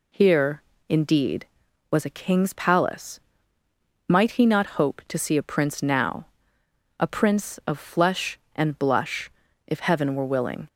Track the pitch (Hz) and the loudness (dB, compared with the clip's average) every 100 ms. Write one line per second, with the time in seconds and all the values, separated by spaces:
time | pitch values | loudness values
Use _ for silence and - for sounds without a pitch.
0 | _ - 196 160 139 147 _ _ _ 156 | _ 2 4 6 2 -2 _ _ _ 0
1 | 147 156 120 78 - _ _ _ _ 156 | 2 2 2 -4 -10 _ _ _ _ -4
2 | 143 - - 185 190 - - 180 143 - | -4 -10 -2 0 0 -2 2 2 2 -4
3 | - - _ _ _ _ _ _ _ _ | -16 -20 _ _ _ _ _ _ _ _
4 | - 180 226 - 233 208 196 - 143 - | 0 2 2 2 4 4 0 0 -2 -2
5 | - 160 - 151 - - 147 - 143 135 | -10 -8 -2 -2 -2 -2 -2 -2 -2 0
6 | 120 - - _ _ _ _ _ _ - | -2 -6 -16 _ _ _ _ _ _ -6
7 | 175 - 208 208 - - - 147 - - | -6 0 0 0 -4 -10 -8 -8 -6 2
8 | 175 185 - - _ - 156 143 139 123 | 2 2 -8 -10 _ -2 -2 0 2 2
9 | 165 - - _ _ _ _ 156 - 165 | 0 -10 -12 _ _ _ _ -6 -2 0
10 | 143 135 135 131 113 50 - | 0 -2 -2 -2 -2 -8 -12